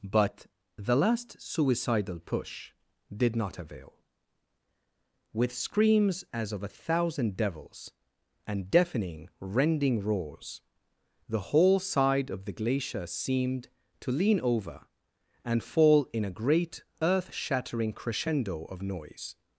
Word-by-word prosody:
But 100 +1 +1 0.3
the 115 +4 +1
last 230 - +1
suicidal 115 - 0
push 85 - -6 0.4
did 120 +1 +2
not 105 -8 -3
avail. 85 - -14 1.3
With 120 +2 0
screams 205 +5 +3
as 110 -2 -3
of 105 -2 -6
a - - -3
thousand 160 - -1
devils 100 -8 -5 0.6
and 100 -3 -5
deafening 95 - +2
rending 135 +4 +1
roars, 100 -8 -4 0.7
the 110 -1 0
whole 175 - +5
side 135 -7 +2
of 95 0 -7
the 100 - -5
Glacier 110 -1 -2
seemed 130 +7 -2 0.3
to - - -3
lean 195 +9 +3
over 115 -8 -2 0.6
and 115 -1 0
fall 150 -3 +6
in 110 -2 -1
a 100 - -4
great 150 - 0 0.2
earth 185 +2 +1
shattering 115 -5 -2
crescendo 115 - -2
of 95 +1 -11
noise. 95 -6 -7
120 Hz, 120 wpm, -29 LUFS, 100-155 Hz, 1.3 s, fall